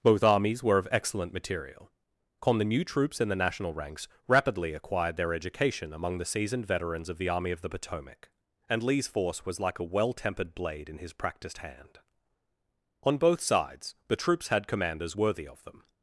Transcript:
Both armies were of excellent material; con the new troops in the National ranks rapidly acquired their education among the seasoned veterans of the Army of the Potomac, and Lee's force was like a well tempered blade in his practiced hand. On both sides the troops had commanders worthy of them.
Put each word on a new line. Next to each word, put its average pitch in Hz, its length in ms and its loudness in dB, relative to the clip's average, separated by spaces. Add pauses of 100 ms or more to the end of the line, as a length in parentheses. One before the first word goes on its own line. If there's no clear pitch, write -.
Both 110 200 8
armies 107 400 6
were 104 140 6
of 95 140 2
excellent 98 400 -2
material; 87 600 -8 (480)
con 120 180 4
the 107 80 2
new 117 180 2
troops 147 380 0
in 107 80 0
the 95 60 0
National 92 380 -2
ranks 76 340 -10 (200)
rapidly 95 460 4
acquired 85 420 -2
their 85 180 -2
education 85 600 -4
among 87 240 -4
the 87 80 -4
seasoned 107 400 -4
veterans 85 420 -2
of 85 120 -8
the 92 100 -2
Army 87 220 0
of 87 100 -6
the - 80 -6
Potomac, - 600 -10 (380)
and 113 140 0
Lee's 131 260 0
force 90 380 -2
was 92 140 -4
like 92 180 -2
a 90 60 -4
well 101 300 0
tempered 92 420 -6
blade 76 340 -6
in 80 80 -12
his 85 160 -12
practiced - 460 -6
hand. 71 400 -16 (1040)
On 143 140 4
both 170 240 4
sides 69 540 0 (120)
the 113 80 2
troops - 320 0
had 104 200 2
commanders 82 480 -2
worthy 101 340 0
of 64 180 -18
them. - 180 -20 (200)